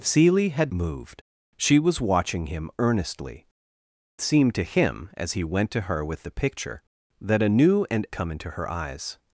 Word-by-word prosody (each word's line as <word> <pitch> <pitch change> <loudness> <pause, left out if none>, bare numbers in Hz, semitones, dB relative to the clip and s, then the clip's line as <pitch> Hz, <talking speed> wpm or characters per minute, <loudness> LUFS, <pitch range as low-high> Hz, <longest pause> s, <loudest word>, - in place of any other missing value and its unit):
Celie 175 - +5
had 155 -3 -1
moved. 80 -8 -7 0.3
She 145 - +5
was 170 0 +1
watching 90 -6 0
him 80 0 -8
earnestly. 115 -8 -2 0.8
Seemed 140 -6 +4
to 95 - 0
him, 85 - 0
as - - -4
he 90 - -3
went 95 +6 -1
to 115 - -2
her 80 -6 -4
with 80 +1 -7
the - - -11
picture, - - -5 0.4
that 110 +2 +1
a 105 - +3
new 175 - +5
and 110 -2 -1
come 85 -3 -5
into 80 0 -9
her - - -7
eyes. 80 -5 -7
105 Hz, 170 wpm, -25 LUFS, -, 0.8 s, Celie